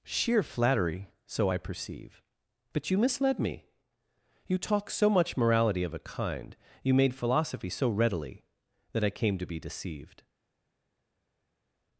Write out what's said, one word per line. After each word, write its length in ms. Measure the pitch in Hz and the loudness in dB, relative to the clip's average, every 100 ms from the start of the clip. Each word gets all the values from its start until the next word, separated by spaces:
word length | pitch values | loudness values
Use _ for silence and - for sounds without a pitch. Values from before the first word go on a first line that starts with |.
"Sheer 400 | - - - 233 | -8 -4 2 2
flattery." 640 | 160 - 117 127 87 87 98 _ | 0 0 2 2 0 -2 -10 _
"So 240 | _ - 98 | _ 0 2
I 100 | 92 | 0
perceive. 640 | - 90 - 71 53 _ _ _ _ _ _ | -4 -10 -10 -12 -14 _ _ _ _ _ _
But 180 | 151 - | -6 0
you 80 | 190 | 0
misled 400 | 254 - 269 269 | 2 0 -2 0
me. 280 | 95 85 _ _ _ _ _ _ _ _ _ | -2 -4 _ _ _ _ _ _ _ _ _
You 100 | 180 | -4
talk 320 | - 208 202 | 0 -2 -2
so 200 | - 208 | 2 4
much 260 | 196 165 - | 4 2 2
morality 460 | 117 113 113 92 | 4 4 4 2
of 100 | 87 | -2
a 60 | 78 | -4
kind, 580 | - - 101 71 57 - _ - | -10 -4 -4 -4 -8 -16 _ -6
you 120 | 131 | 2
made 200 | 131 135 | 4 4
philosophy 540 | 123 120 131 160 117 92 | 0 0 0 -2 -6 -8
so 220 | - 123 | -2 0
readily, 540 | 101 117 92 69 - _ _ _ _ _ | 2 2 0 -6 -12 _ _ _ _ _
that 100 | 113 | -2
I 60 | 104 | -2
came 280 | - 110 95 | 0 -2 0
to 80 | |
be 140 | 87 82 | -4 -6
deceived. 640 | 76 - 92 76 69 - _ _ _ _ _ _ _ _ _ _ _ _ _ _ _ _ _ | -8 -8 -8 -10 -14 -20 _ _ _ _ _ _ _ _ _ _ _ _ _ _ _ _ _